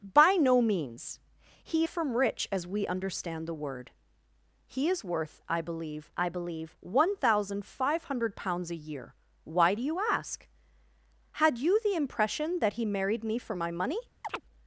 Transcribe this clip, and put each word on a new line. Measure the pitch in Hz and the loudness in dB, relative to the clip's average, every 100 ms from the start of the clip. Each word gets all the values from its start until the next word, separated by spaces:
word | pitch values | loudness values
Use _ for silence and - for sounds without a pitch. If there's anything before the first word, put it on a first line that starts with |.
"By | 196 285 330 | 6 6 8
no | 392 269 254 | 6 6 6
means. | 233 190 135 117 - - _ _ - - | 4 2 -2 -8 -14 -16 _ _ -20 -20
He | - 320 | -4 0
from | 320 - 302 233 | 0 0 -2 2
rich | 247 - - | 0 0 -4
as | 190 175 | -4 -2
we | 202 202 | -4 -2
understand | 185 190 - 170 165 160 | -2 -4 -6 -6 -6 -6
the | |
word. | 160 147 127 123 _ _ _ _ _ _ _ _ | -4 -6 -6 -12 _ _ _ _ _ _ _ _
He | 254 302 | -2 0
is | 370 | 0
worth, | 185 165 160 - - | -2 -2 -2 -8 -4
I | 170 | -4
believe | 160 165 160 151 - | -2 -6 -6 -8 -8
I | - 180 | -4 -2
believe, | 175 175 165 160 _ | -2 -6 -6 -8 _
one | 175 220 349 403 | -2 0 2 2
thousand | 247 214 196 202 - | 2 2 0 -6 -8
five | - 269 330 | -2 0 0
hundred | - 254 226 | -2 -2 -2
pounds | - 196 175 170 | -4 -4 -2 -4
a | 170 | -8
year. | 151 143 113 _ _ _ | -6 -8 -10 _ _ _
Why | - 165 170 | -2 4 4
do | 208 | 4
you | 262 330 | -2 -2
ask? | 440 220 - - - _ _ _ _ _ _ _ _ | 0 -2 -4 -14 -16 _ _ _ _ _ _ _ _
Had | - 311 233 | 2 2 2
you | 294 415 | 2 2
the | 427 | 2
impression | 359 285 - 214 - 311 359 | 0 -2 0 -2 0 -2 0
that | 220 | 0
he | 233 220 | 0 -2
married | 202 190 220 | 0 0 -2
me | 220 233 | -2 -4
for | - 180 | -4 -4
my | 170 | -2
money?" | 170 202 392 - _ - - _ - | -2 -2 -2 -8 _ -10 -10 _ -20